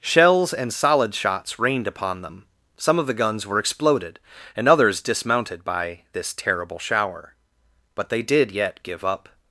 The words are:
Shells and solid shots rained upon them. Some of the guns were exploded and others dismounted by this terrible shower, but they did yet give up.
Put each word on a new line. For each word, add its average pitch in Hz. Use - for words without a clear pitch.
Shells 180
and 120
solid 139
shots -
rained 123
upon 92
them. 90
Some 160
of 160
the 131
guns 110
were 101
exploded 123
and 117
others 127
dismounted 117
by 87
this 90
terrible 87
shower, 95
but -
they 113
did 135
yet 98
give 87
up. 95